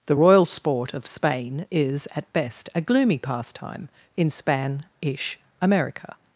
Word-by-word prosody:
The 150 - +4
royal 180 +5 +8
sport 140 -5 -3
of 135 -5 -8
Spain 140 +2 -2
is, 145 -4 -1
at 150 - -8
best, 120 -2 -3
a 170 - +1
gloomy 245 - +3
pastime 120 -1 -8 0.3
in 165 -3 +2
Span 140 0 -2 0.2
ish 140 -4 -4 0.2
America. 185 -5 0
145 Hz, 140 wpm, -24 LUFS, 135-170 Hz, 0.3 s, royal